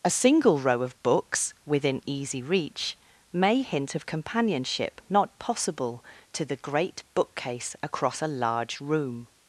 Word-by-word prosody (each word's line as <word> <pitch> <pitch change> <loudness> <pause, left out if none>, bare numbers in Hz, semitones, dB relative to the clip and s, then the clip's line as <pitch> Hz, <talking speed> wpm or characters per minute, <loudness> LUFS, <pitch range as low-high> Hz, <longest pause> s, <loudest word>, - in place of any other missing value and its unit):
A 180 - +5
single 255 - +7
row 125 -3 +2
of 125 0 -5
books, - - +2
within 140 -2 +1
easy 140 -1 -4
reach, 165 +2 -1 0.3
may 195 +8 +4
hint 145 - -3
of 160 -3 -6
companionship 160 - -1
not 200 -1 +3
possible 130 - -3 0.3
to 160 - -2
the 140 -2 -4
great 145 +7 -2
bookcase 120 -2 -2
across 145 -3 -1
a 155 - -1
large 115 -4 -2
room. 140 -5 -2
145 Hz, 140 wpm, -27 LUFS, 125-180 Hz, 0.3 s, single